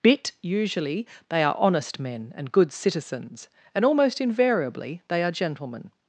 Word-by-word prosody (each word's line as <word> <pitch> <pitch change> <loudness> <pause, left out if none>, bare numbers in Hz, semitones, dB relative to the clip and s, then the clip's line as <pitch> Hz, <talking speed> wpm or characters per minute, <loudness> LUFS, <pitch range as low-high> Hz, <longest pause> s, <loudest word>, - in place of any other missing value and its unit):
Bit 250 +5 +5
usually 185 0 -2 0.2
they 165 -1 +2
are 145 - +2
honest 165 -7 +1
men 120 -4 -8
and 140 -3 -10
good 180 -7 +6
citizens: 145 - -5 0.3
and 200 - +2
almost 275 -1 +4
invariably 220 - 0
they 175 0 +1
are 175 - 0
gentlemen. 145 -8 -6
175 Hz, 150 wpm, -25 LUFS, 145-220 Hz, 0.3 s, good